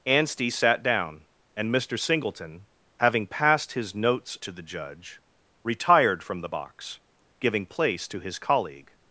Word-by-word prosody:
Anstey 135 -2 +3
sat 120 0 +3
down, 90 - -1 0.3
and 110 +1 -3
Mister 125 -1 0
Singleton, 105 - -2 0.3
having 120 -3 +3
passed 150 +6 +3
his 115 -7 -5
notes 120 +4 -1
to 100 - -8
the 90 -1 -15
judge, 80 - -12 0.4
retired - - +5
from 90 - -8
the 85 - -8
box, - - -10 0.4
giving 110 -6 0
place - - -1
to - - -8
his - - -8
colleague. 70 0 -2
115 Hz, 145 wpm, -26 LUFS, 90-130 Hz, 0.4 s, retired